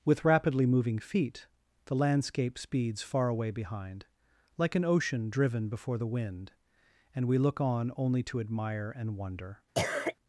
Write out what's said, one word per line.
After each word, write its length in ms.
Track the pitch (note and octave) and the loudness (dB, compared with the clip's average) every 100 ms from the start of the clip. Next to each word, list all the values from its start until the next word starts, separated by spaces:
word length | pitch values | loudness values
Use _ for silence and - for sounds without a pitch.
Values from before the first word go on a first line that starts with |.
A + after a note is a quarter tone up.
With 220 | - D3 | 4 4
rapidly 400 | D#3+ D#3+ E3 C3 | 6 6 4 4
moving 320 | B2+ B2+ A#2 A2 | 4 4 2 -2
feet 480 | - G3+ B2 - - _ _ _ | 0 0 0 -4 -20 _ _ _
"The 80 | - | -4
landscape 640 | C3 C#3+ C#3+ - - B2+ - | 0 4 2 2 -2 -2 -4
speeds 460 | - C3+ A#2 G#2 | -4 -2 0 -4
far 240 | - C3+ B2 | -4 0 0
away 240 | A#2 A2+ | 0 -2
behind 540 | G#2+ G#2 G#2+ F#2+ G2 - _ _ _ _ - | -4 -6 -8 -10 -12 -16 _ _ _ _ -2
Like 160 | E3 | 0
an 100 | F#3 | 2
ocean 460 | E3+ F3 - B2+ A2 | 2 2 2 -2 -2
driven 400 | B2+ C#3 A#2 A2 | 2 2 0 -4
before 300 | A2+ - A#2 | -6 -4 -4
the 140 | A#2 | -2
wind," 400 | A#2+ A2 F#2 F#2+ _ _ _ _ _ _ | -2 -4 -8 -14 _ _ _ _ _ _
and 120 | C3 B2 | -4 2
we 100 | C3 | 4
look 240 | C#3+ - | 2 2
on 300 | C3+ A#2+ A#2 | 0 0 -2
only 280 | - C3 B2+ | -2 0 0
to 160 | A#2+ B2 | 0 -4
admire 500 | A2 A2 A2 G#2+ G#2 | -4 -4 -4 -4 -6
and 260 | A#2+ A2 | -6 -6
wonder. 460 | G2+ G2 F2+ F#2 G2+ _ - - - - - | -4 -6 -8 -10 -14 _ -4 -2 -4 -6 -8